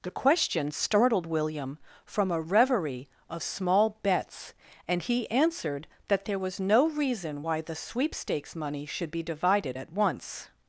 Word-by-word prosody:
The 180 - -6
question 260 - +2
startled 210 +3 +3
William 155 -3 -3 0.3
from 200 -3 0
a 165 -1 0
reverie 170 - +2 0.2
of 165 0 -6
small 200 +5 +2
bets, 195 -2 -1 0.3
and 175 0 0
he 240 +4 -1
answered 220 - 0 0.2
that 195 -1 +1
there 200 -2 -2
was 185 0 -4
no 220 +11 +5
reason 230 - -2
why 160 0 -1
the 160 0 -8
sweepstakes 230 - -3
money 145 -2 -5
should 155 +2 -5
be 165 0 -3
divided 165 -4 +1
at 135 +5 -10
once. 195 -8 -2
180 Hz, 150 wpm, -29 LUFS, 155-215 Hz, 0.3 s, no